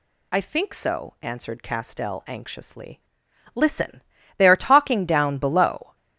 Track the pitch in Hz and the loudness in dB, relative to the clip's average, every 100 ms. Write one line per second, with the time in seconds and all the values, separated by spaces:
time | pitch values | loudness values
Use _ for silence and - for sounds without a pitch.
0 | _ _ _ 202 - 311 403 - 131 80 | _ _ _ -4 -2 -6 -4 -4 -4 -4
1 | - _ 127 120 - 117 - 117 117 - | -8 _ -10 -8 -8 -10 -6 -6 -6 -6
2 | 110 95 - 117 - - - - - - | -6 -6 -10 -12 -12 -10 -10 -10 -16 -18
3 | _ _ _ _ - - 302 - - 135 | _ _ _ _ -14 0 0 0 -8 -8
4 | _ _ _ _ 190 185 - 277 285 226 | _ _ _ _ 6 6 6 6 6 -2
5 | 170 151 147 139 139 165 175 - - _ | 2 2 2 0 0 2 2 0 -14 _
6 | _ | _